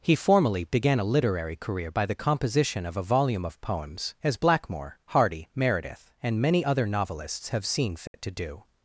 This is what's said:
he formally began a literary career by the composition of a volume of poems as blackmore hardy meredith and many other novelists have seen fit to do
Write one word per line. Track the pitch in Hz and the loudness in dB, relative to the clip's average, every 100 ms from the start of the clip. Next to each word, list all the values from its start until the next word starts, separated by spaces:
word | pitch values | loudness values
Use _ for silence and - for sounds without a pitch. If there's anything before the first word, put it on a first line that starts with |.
he | - | 2
formally | 156 - 196 135 95 | 2 6 6 4 0
began | 85 123 135 131 | 0 0 2 2
a | |
literary | 101 139 123 90 80 | 2 2 2 0 -4
career | 82 - 92 82 | -6 -6 -4 -2
by | 92 101 | -2 -2
the | |
composition | 104 - 151 127 123 143 - 87 | 0 0 0 2 2 0 -2 -4
of | 87 | -6
a | |
volume | 90 127 139 104 | 2 2 2 0
of | 87 - | -4 -6
poems | - 90 73 78 - - | -4 -4 -4 -8 -10 -4
as | 151 | -4
blackmore | 117 165 160 - 82 69 - _ | 2 2 2 0 -8 -8 -16 _
hardy | 143 107 82 - | 2 4 0 -8
meredith | 131 131 92 78 - _ _ | -2 0 0 -4 -14 _ _
and | 120 110 | -2 2
many | 139 175 | 2 2
other | 143 135 107 | 2 0 0
novelists | 104 95 80 78 - - | 0 -2 -4 -8 -10 -4
have | 113 | -4
seen | 98 - 117 85 | -2 -2 -2 -4
fit | - - | -12 -10
to | 104 | -10
do | 92 80 71 _ _ | -6 -8 -10 _ _